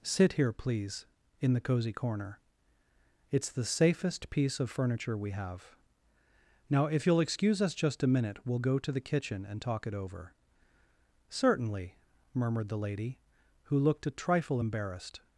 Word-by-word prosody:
Sit 190 -1 +5
here, 140 -6 +3
please, 105 -5 -4 0.4
in 130 -2 +4
the 120 - +1
cozy 115 -3 0
corner 105 -3 -5 0.9
it's 140 -1 +1
the 130 - -3
safest 165 - +2
piece 140 -1 0
of 135 -4 -1
furniture 120 -2 -1
we 105 0 -5
have. 95 -2 -9 0.9
Now 145 0 +4
if 155 -2 0
you'll 170 -2 +6
excuse 200 +6 +2
us 190 -7 +2
just 150 -5 -1
a - - +5
minute 120 -6 +2
we'll 125 -1 -1
go 130 +2 +2
to 135 +2 -3
the 135 - -1
kitchen 130 -7 -3
and 105 +1 -8
talk 115 -3 -4
it 115 - -5
over." 95 -2 -9 1.0
"Certainly," 110 - +1 0.3
murmured 115 -4 -1
the 110 -1 -3
lady, 105 +5 -5 0.5
who 145 - +1
looked 150 +2 +3
a - - -1
trifle 160 -2 +1
embarrassed 105 -6 -4
125 Hz, 160 wpm, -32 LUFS, 105-145 Hz, 1.0 s, you'll